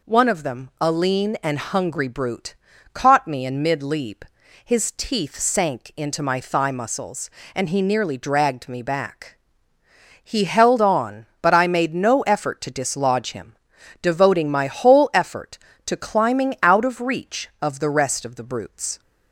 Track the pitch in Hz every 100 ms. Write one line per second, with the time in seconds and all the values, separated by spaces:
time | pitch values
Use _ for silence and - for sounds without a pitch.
0 | - 226 247 175 143 123 131 _ 160 165
1 | 185 196 202 214 160 143 - 196 180 160
2 | 131 120 123 117 - _ _ _ _ -
3 | 262 262 - 139 131 135 156 156 139 156
4 | 120 - - _ _ - - 240 - -
5 | - 254 143 - - - 170 120 - -
6 | 147 143 143 127 - 151 139 127 113 -
7 | 101 123 - - - - 180 196 190 214
8 | 196 127 143 143 147 127 - 123 120 139
9 | 117 _ - _ _ _ _ _ _ _
10 | _ _ _ 220 180 175 233 247 202 165
11 | 110 104 113 _ 170 170 175 170 165 170
12 | 208 277 - 208 135 - - 131 127 139
13 | 135 127 - 101 101 _ _ _ - -
14 | 175 165 196 180 151 143 135 - 247 277
15 | 294 185 165 101 - - _ _ - 175
16 | - 220 226 262 269 - 175 196 254 240
17 | 247 226 - - - _ 151 135 151 147
18 | 135 - 117 123 117 127 92 - - -
19 | _ _ _